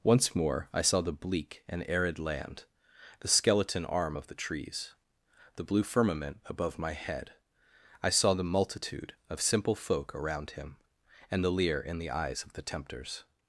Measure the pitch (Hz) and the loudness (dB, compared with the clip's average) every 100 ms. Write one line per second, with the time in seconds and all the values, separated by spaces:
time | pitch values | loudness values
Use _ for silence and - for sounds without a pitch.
0 | 110 123 - 87 78 67 - - 87 92 | 8 6 6 2 0 0 -2 0 4 4
1 | 85 73 92 92 73 - - 87 - 87 | 0 -4 -2 -2 -4 -16 -8 -6 -2 0
2 | 90 78 78 73 - - - _ _ - | 0 -2 -4 -4 -6 -12 -18 _ _ -20
3 | - - - - - 104 98 92 82 85 | -20 -10 2 4 6 4 2 -2 0 0
4 | 80 73 - - - 78 - - - _ | 0 -4 -8 -10 -6 -6 -6 -10 -10 _
5 | _ _ _ _ - - 82 101 110 123 | _ _ _ _ -16 -10 2 2 4 4
6 | 113 78 73 - - - 85 76 80 78 | 4 2 -4 -8 -12 -4 -4 -2 -6 -4
7 | - 71 - - _ _ _ _ - - | -6 -6 -8 -20 _ _ _ _ -20 -4
8 | 95 - 104 92 90 92 98 - - - | 2 4 4 4 2 2 2 -2 -8 -8
9 | - - _ 80 - 110 107 104 - 82 | -10 -16 _ -4 2 2 2 -2 0 0
10 | 69 69 78 76 73 - 71 71 _ _ | 0 -6 -4 -4 -6 -10 -12 -14 _ _
11 | _ - - 98 90 92 90 71 - 85 | _ -20 -4 0 2 4 2 2 -2 -6
12 | 82 71 73 64 - - - 82 71 - | -4 -2 -2 -4 -8 -10 -6 -8 -8 -12
13 | - - - _ | -10 -12 -14 _